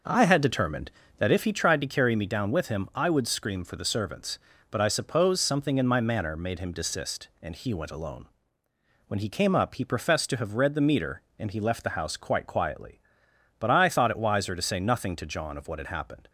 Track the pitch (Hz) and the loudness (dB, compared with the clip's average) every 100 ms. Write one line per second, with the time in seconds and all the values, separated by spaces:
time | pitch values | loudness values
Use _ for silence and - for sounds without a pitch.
0 | - 196 196 180 139 - 87 69 71 _ | 0 4 6 6 6 2 -2 -2 -10 _
1 | _ _ 104 139 220 202 180 156 139 147 | _ _ 2 4 2 2 4 4 2 2
2 | 123 113 98 107 101 156 - 104 95 - | 4 4 0 0 0 0 0 -4 -4 -2
3 | 165 151 117 - 110 95 85 82 85 120 | 2 2 0 -4 -4 -4 -6 -6 -4 -2
4 | 98 60 - - _ _ _ 104 104 - | -4 -6 -10 -12 _ _ _ 0 2 0
5 | - 151 185 185 - 143 147 135 127 123 | -2 2 2 2 0 0 0 0 2 2
6 | 113 113 82 78 90 87 90 82 82 90 | 2 -2 -2 -4 -6 -4 -6 -6 -6 -4
7 | - - - _ - - 131 92 73 76 | -6 -10 -14 _ -14 -8 -6 -6 -6 -8
8 | 80 62 - _ _ _ _ _ _ _ | -10 -10 -18 _ _ _ _ _ _ _
9 | _ 104 104 - 196 170 98 - 123 123 | _ -4 -4 0 2 4 0 -4 -4 -2
10 | - 156 - 127 107 107 143 147 143 135 | 2 0 0 -4 -2 0 0 2 2 2
11 | 73 - _ - 98 107 107 117 - - | 0 -8 _ -10 -8 -2 -2 -2 -4 -4
12 | 78 - - 107 - 107 82 - - - | -6 -8 -2 -2 -2 -2 -2 -4 -14 -20
13 | _ _ _ _ _ _ 110 156 180 - | _ _ _ _ _ _ 2 4 6 4
14 | 117 104 110 104 98 87 - 95 101 123 | 2 2 2 2 0 -4 -2 -2 0 0
15 | 98 85 78 90 78 73 78 78 - 85 | 0 -6 -6 -6 -6 -10 -8 -8 -6 -8
16 | 71 - - | -8 -14 -18